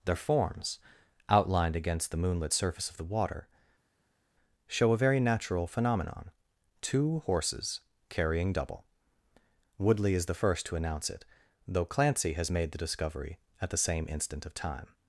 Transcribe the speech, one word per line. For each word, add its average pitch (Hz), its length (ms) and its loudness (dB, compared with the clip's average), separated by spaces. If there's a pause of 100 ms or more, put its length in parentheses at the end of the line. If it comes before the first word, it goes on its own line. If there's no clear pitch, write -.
Their 87 100 2
forms, - 640 0 (500)
outlined 92 460 6
against 85 360 -2
the 80 60 -2
moonlit 85 360 0
surface - 380 -2
of - 80 -16
the 82 60 -8
water, 95 440 -4 (1200)
show 113 260 4
a 113 40 4
very 131 220 4
natural 110 480 2
phenomenon 117 640 -2 (500)
two 151 440 0
horses - 560 -2 (280)
carrying 85 440 0
double. - 320 -4 (920)
Woodley 101 380 4
is 87 120 0
the 87 80 -2
first 95 320 0
to - 80 -6
announce 80 340 -2
it, - 160 -10 (420)
though 92 180 0
Clancy 139 480 2
has 85 180 -2
made 85 240 0
the - 40 -10
discovery 76 640 -6 (220)
at 92 100 -4
the - 60 -2
same 80 300 -2
instant 76 380 -6
of 76 80 -12
time. - 420 -8 (140)